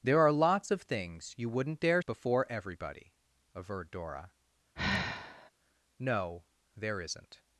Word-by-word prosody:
"There 135 +6 +7
are 155 -2 +10
lots 175 +8 +5
of 200 -3 +2
things 85 - -5
you 120 -1 -3
wouldn't 130 +6 -2
dare 170 +2 +5
before 125 +2 +1
everybody," 100 -6 -8 0.4
averred 95 -2 -9
Dora. 85 -1 -10 1.6
"No, 95 -9 -1 0.3
there 105 -2 -3
isn't." 80 - -8
115 Hz, 120 wpm, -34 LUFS, 90-150 Hz, 1.6 s, are